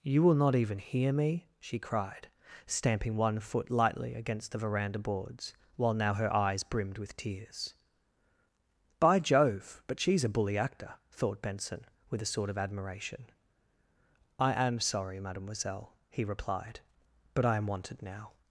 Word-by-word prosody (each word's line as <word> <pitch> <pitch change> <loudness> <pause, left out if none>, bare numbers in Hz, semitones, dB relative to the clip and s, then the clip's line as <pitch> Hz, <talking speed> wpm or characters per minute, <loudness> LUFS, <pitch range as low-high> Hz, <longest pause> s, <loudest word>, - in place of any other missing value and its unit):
"You 145 +1 +4
will 175 -2 +9
not 140 -2 +5
even 110 -5 +1
hear 130 +6 +1
me?" 155 +4 +1
she 120 - -6
cried, 110 -4 -4 0.4
stamping 110 0 +1
one 110 0 +2
foot 105 +2 -3
lightly 115 -2 +2
against 115 -1 -5
the 125 - -4
veranda 105 -1 -1
boards, 105 -2 -5 0.2
while 120 -2 +3
now 105 -2 +2
her 110 -1 0
eyes 100 -2 +3
brimmed 100 -1 -3
with 100 -2 -9
tears. 105 +1 -7 1.2
"By 165 +4 +8
jove, 140 - +4
but 130 - -5
she's 185 0 +4
a 120 - +2
bully 105 -1 +1
actor," 105 - -3 0.2
thought - - -2
Benson, 100 -1 -6 0.2
with 115 - -3
a 110 -1 -1
sort 105 -2 -1
of 100 - -5
admiration. 100 +4 -6 1.1
"I 130 0 +5
am 125 -2 +2
sorry, 95 -3 0
Mademoiselle," 100 +2 -6
he 120 - -3
replied, 105 -2 -5 0.6
"But 130 - +4
I 115 -2 +4
am 105 0 -2
wanted 100 -2 -6
now. 105 +2 -12
110 Hz, 155 wpm, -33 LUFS, 100-120 Hz, 1.2 s, will